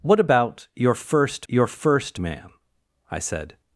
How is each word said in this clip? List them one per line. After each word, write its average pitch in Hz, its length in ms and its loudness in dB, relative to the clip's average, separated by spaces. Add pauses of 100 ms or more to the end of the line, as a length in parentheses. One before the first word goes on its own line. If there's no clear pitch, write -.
"'What 202 180 4
about 127 560 0
your 120 200 2
first - 520 -2
your 120 200 2
first - 520 -2
man?' 82 360 -8 (560)
I 80 100 -6
said. 78 380 -8 (180)